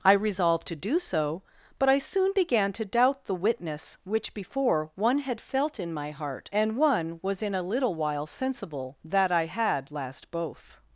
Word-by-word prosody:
I 195 - +9
resolved 185 -5 +2
to 170 - -4
do 215 - 0
so, 160 - -1 0.3
but 270 - +2
I 270 +1 +7
soon 385 +6 +1
began 240 - +3
to 220 0 -4
doubt 255 +5 +3
the 190 - -1
witness 175 -6 -2
which 220 +3 -2
before 200 - 0
one 235 +8 +3
had 260 -5 -3
felt 275 +1 -1
in 170 -3 -4
my 150 -1 -4
heart, 145 -2 -7
and 215 +2 +2
one 215 - +2
was 195 +1 -2
in 205 -1 -1
a 190 - 0
little 235 +5 0
while 150 -2 -1
sensible 155 - -5
that 190 +2 +3
I 170 -2 +3
had 160 -8 -1
last 135 -2 -7
both. 170 -1 -6
195 Hz, 185 wpm, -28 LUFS, 160-245 Hz, 0.3 s, I